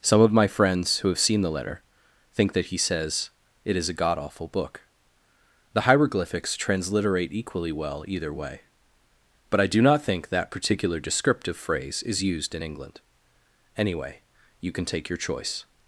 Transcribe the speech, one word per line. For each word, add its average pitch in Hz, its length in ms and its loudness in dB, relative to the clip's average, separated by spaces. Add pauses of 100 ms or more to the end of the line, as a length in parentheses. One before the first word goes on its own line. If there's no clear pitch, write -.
Some 107 180 6
of 113 100 8
my 107 160 6
friends 92 520 2
who 98 100 2
have 87 100 0
seen 107 220 2
the 87 100 0
letter 73 320 -8 (500)
think 101 200 2
that 90 140 0
he 92 100 -6
says 80 520 -2 (340)
it 101 120 -2
is 85 120 -2
'a 90 60 -4
God 82 240 0
awful 78 300 -10
book.' - 340 -6 (920)
The 107 80 2
hieroglyphics 120 760 2
transliterate 95 720 0
equally 87 400 -4
well 76 360 -6
either 80 260 -4
way. 71 280 -10 (920)
But 104 100 4
I 98 60 4
do 110 140 4
not 147 220 6
think 90 260 -2
that 90 220 -2
particular 90 480 -2
descriptive - 580 -2
phrase - 440 -4
is 98 220 -4
used 87 320 -2
in 82 80 -8
England. 76 400 -12 (760)
Anyway, 85 460 -4 (380)
you 90 100 -4
can 95 140 -4
take - 240 -6
your 85 100 -4
choice." - 460 -6 (220)